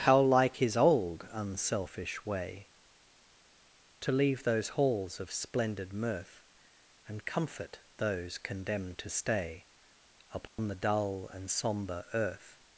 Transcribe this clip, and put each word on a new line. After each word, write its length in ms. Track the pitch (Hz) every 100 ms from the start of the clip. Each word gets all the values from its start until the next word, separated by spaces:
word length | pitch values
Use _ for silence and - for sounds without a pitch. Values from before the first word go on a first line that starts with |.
How 140 | - 135
like 380 | 135 127 131
his 220 | - 123 110
old 500 | 151 139 87 82 -
unselfish 920 | 110 101 95 - 107 90 - 90 -
way 440 | - 98 90 95 - - _ _ _ _ _ _ _ _ _ _ _ _
To 140 | -
leave 320 | 135 143 131
those 240 | - 113 104
halls 500 | - 139 110 92 -
of 100 | 92
splendid 640 | - - 123 113 101 92
mirth 520 | 101 117 95 87 - - - - - - - -
And 160 | 107
comfort 560 | - - 160 - 92 - - -
those 420 | 107 92 87 -
condemned 580 | - 98 95 104 92 87
to 100 | 104
stay 560 | - - 107 85 82 - _ - - _ _ -
Upon 360 | - - - 110
the 80 | 95
dull 520 | 107 107 101 95 95
and 180 | 95 95
sombre 540 | - 117 104 95 87 -
earth. 460 | 113 101 85 - - -